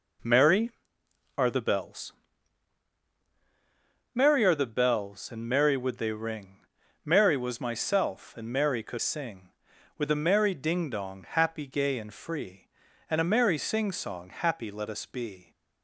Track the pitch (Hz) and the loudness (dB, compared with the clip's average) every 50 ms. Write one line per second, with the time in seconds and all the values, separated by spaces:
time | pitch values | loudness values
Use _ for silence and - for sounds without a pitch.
0 | _ _ _ _ - 120 120 127 143 156 180 208 226 233 _ _ _ _ _ _ | _ _ _ _ 0 4 6 8 8 6 6 4 0 -2 _ _ _ _ _ _
1 | _ _ _ _ _ _ _ - 131 123 117 127 107 113 104 98 87 - - - | _ _ _ _ _ _ _ 0 0 2 2 0 0 2 0 0 -2 -6 -14 -14
2 | - - _ _ _ _ _ _ _ _ _ _ _ _ _ _ _ _ _ _ | -14 -14 _ _ _ _ _ _ _ _ _ _ _ _ _ _ _ _ _ _
3 | _ _ _ _ _ _ _ _ _ _ _ _ _ _ _ _ _ _ _ _ | _ _ _ _ _ _ _ _ _ _ _ _ _ _ _ _ _ _ _ _
4 | _ _ _ 240 262 294 302 262 220 190 165 139 139 117 110 127 123 127 120 110 | _ _ _ 4 4 4 6 6 4 4 4 4 0 -2 2 2 4 4 4 2
5 | 101 101 101 - - - 123 113 117 117 123 139 151 147 139 131 123 127 110 - | 0 -6 -10 -14 -12 -10 -8 -8 -4 0 2 4 4 4 2 2 -2 -4 -2 -2
6 | 120 110 110 107 110 113 110 107 98 95 98 _ _ _ _ _ _ _ _ _ | -2 -2 -2 -2 -4 -4 -6 -6 -10 -16 -20 _ _ _ _ _ _ _ _ _
7 | _ 147 160 202 214 190 151 127 123 123 120 - 139 120 117 - - - 202 196 | _ 2 4 4 4 4 2 2 -2 -4 -4 -4 -4 -6 -4 -4 -4 0 0 2
8 | 165 107 95 - - - - 120 113 117 123 135 147 151 131 117 107 - - 117 | 2 0 -4 -8 -18 -16 -14 -10 -10 -4 -2 0 0 0 0 -2 -4 -6 -8 -6
9 | - - - 151 139 117 101 92 95 - _ _ _ _ _ _ _ _ _ - | -6 -6 -6 -6 -8 -10 -12 -14 -20 -20 _ _ _ _ _ _ _ _ _ -6
10 | 147 135 151 147 151 165 196 214 214 202 185 139 131 156 170 180 170 143 117 104 | -2 0 0 0 2 2 2 4 2 0 0 -2 -2 -2 -2 0 -2 -2 -4 -6
11 | 98 95 95 95 95 - - 160 165 160 - - 147 131 - 143 139 143 135 120 | -6 -6 -10 -12 -14 -4 0 0 0 0 -2 -10 -10 -6 -4 -2 -2 0 -2 -4
12 | 107 107 - - - - 165 151 120 92 92 98 _ _ _ _ _ _ _ _ | -6 -10 -14 -14 -10 -8 -6 -6 -6 -10 -12 -18 _ _ _ _ _ _ _ _
13 | _ _ 160 160 165 170 208 247 247 208 165 139 - - - 220 220 202 180 - | _ _ -2 0 2 2 2 2 4 2 2 0 -2 -2 -2 0 0 -2 -4 -4
14 | - 110 95 87 87 95 - - - 170 160 - 120 104 98 107 107 104 107 - | -6 -6 -6 -8 -10 -12 -10 -2 -2 -2 -2 -2 -8 -8 -6 -6 -6 -6 -6 -8
15 | - _ - 127 120 107 95 92 90 _ _ _ _ _ _ _ | -10 _ -8 -8 -8 -8 -10 -14 -20 _ _ _ _ _ _ _